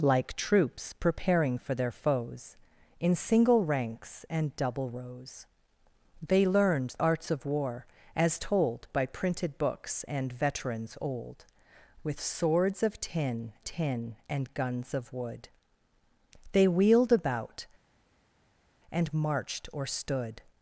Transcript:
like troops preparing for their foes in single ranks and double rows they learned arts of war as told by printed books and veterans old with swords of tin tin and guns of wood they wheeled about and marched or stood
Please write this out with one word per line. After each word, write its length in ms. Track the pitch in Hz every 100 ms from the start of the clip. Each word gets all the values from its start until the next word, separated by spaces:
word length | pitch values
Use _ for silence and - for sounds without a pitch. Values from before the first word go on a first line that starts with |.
like 320 | 143 131 -
troops 580 | - - 208 135 - -
preparing 640 | - 170 - - 175 143 123
for 160 | -
their 160 | 123 123
foes 640 | - 151 131 120 123 - - - _ _ -
in 140 | 175
single 500 | 180 - 226 233 240
ranks 640 | 160 139 117 117 - - -
and 240 | 160 151
double 340 | - 131 120 131
rows 560 | 120 123 123 127 - - _ _ _ _ _ _ - 160
they 200 | 190 185
learned 480 | 202 202 151 127 -
arts 300 | 165 165 -
of 160 | 139 139
war 400 | 147 135 120 - _ -
as 220 | - 165 -
told 500 | - 202 139 117 -
by 140 | 139 131
printed 500 | - 180 175 165 -
books 480 | 143 - - - -
and 240 | 139 131
veterans 680 | 123 143 - 131 113 113 -
old 440 | 151 127 123 123 - _ _ - - -
with 180 | 156 147
swords 600 | - - 165 165 190 196
of 180 | 220 -
tin 520 | - 170 139 113 113 -
tin 520 | - - 151 120 117 107 -
and 240 | 143 131
guns 400 | - 127 123 123
of 200 | 139 120
wood 340 | 127 120 117 - _ _ _ _ _ _ _ _ - -
they 160 | 196 190
wheeled 460 | 175 208 226 247
about 540 | 226 139 120 113 - - _ _ _ _ _ _ _ _ _ _ _ _
and 220 | 160 160
marched 560 | 156 151 143 - - -
or 140 | 151 135
stood 560 | - - 135 117 113 - _